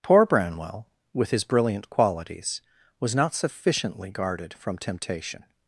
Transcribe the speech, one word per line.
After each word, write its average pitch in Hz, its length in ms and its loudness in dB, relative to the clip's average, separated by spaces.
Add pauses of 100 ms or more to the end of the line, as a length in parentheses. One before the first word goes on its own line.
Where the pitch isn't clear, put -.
Poor 202 220 8
Branwell, 87 600 -2 (260)
with 123 160 0
his 113 140 0
brilliant 117 480 0
qualities, 85 720 0 (400)
was 117 140 -2
not 151 200 2
sufficiently 107 760 -4
guarded 92 440 -4
from 92 240 -8
temptation. - 680 -8 (240)